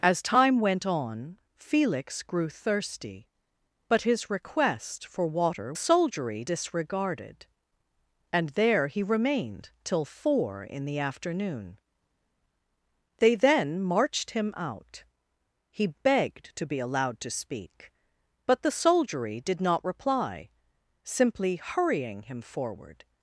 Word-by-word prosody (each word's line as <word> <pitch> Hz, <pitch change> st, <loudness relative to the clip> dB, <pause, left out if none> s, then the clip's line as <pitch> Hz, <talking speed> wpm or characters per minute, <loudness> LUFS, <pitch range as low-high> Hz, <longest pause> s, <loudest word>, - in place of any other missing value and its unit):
As 180 Hz, -4 st, +5 dB
time 255 Hz, 0 st, +6 dB
went 190 Hz, -4 st, +2 dB
on, 150 Hz, -, -4 dB, 0.2 s
Felix 270 Hz, -, 0 dB
grew 170 Hz, -2 st, -2 dB
thirsty, 150 Hz, -, -4 dB, 0.6 s
but 230 Hz, -2 st, +4 dB
his 230 Hz, -1 st, 0 dB
request 255 Hz, -, -1 dB
for 175 Hz, -2 st, -2 dB
water 165 Hz, -5 st, -1 dB
soldiery 160 Hz, -, +2 dB
disregarded, 175 Hz, +4 st, -4 dB, 0.9 s
and 170 Hz, -3 st, +2 dB
there 210 Hz, -2 st, +4 dB
he 200 Hz, +7 st, -3 dB
remained 225 Hz, -, -1 dB, 0.2 s
till 170 Hz, -5 st, 0 dB
four 145 Hz, -, -1 dB
in 140 Hz, 0 st, -9 dB
the 145 Hz, +1 st, -4 dB
afternoon. 140 Hz, -, -5 dB, 1.4 s
They 225 Hz, +1 st, +7 dB
then 210 Hz, -, +4 dB
marched 205 Hz, +10 st, +1 dB
him 210 Hz, -3 st, -2 dB
out; -, -, -9 dB, 0.7 s
he 205 Hz, -9 st, -2 dB
begged 270 Hz, -5 st, +1 dB
to 165 Hz, -, -4 dB
be 145 Hz, -2 st, -4 dB
allowed 130 Hz, -2 st, -2 dB
to -, -, -6 dB
speak, -, -, -8 dB, 0.6 s
but 255 Hz, +4 st, +3 dB
the 305 Hz, -, +3 dB
soldiery 160 Hz, -, +2 dB
did 185 Hz, +7 st, -3 dB
not 175 Hz, -2 st, +2 dB
reply, 255 Hz, +8 st, -2 dB, 0.6 s
simply 200 Hz, -7 st, +1 dB
hurrying 130 Hz, -, -2 dB
him 125 Hz, -2 st, -11 dB
forward. -, -, -9 dB
180 Hz, 115 wpm, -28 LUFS, 140-230 Hz, 1.4 s, They